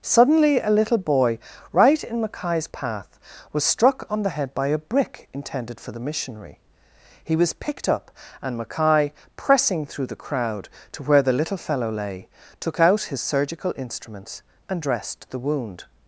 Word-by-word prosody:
Suddenly 290 +3 +6
a 210 - 0
little 215 +2 +4
boy 135 - +2 0.3
right 295 +5 +6
in 230 0 -4
Mackay's 170 -7 -2
path 110 - -7 0.3
was 150 -1 0
struck 260 - +4
on 210 0 -1
the 195 - 0
head 140 -4 -5
by 135 0 0
a 150 +2 +1
brick 240 - -2
intended 130 -4 -7
for - - -9
the 115 - -10
missionary. 130 -5 -6 0.6
He 160 - -1
was 170 +1 +3
picked 295 - -6
up, - - 0 0.3
and 130 -3 -4
Mackay, 150 +5 +2 0.2
pressing 205 - +3
through 140 -2 -5
the - - -11
crowd 115 -8 -3 0.2
to - - -9
where 145 -1 +6
the 130 -2 +2
little 160 +9 -1
fellow 130 -9 -2
lay, 100 -3 -6 0.3
took - - -4
out 175 +3 +5
his 135 -3 -3
surgical 150 +5 -1
instruments 110 -6 -9 0.3
and 185 -3 -3
dressed 125 -7 -4
the 130 - -5
wound. 125 -9 -4
150 Hz, 170 wpm, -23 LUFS, 125-195 Hz, 0.6 s, Suddenly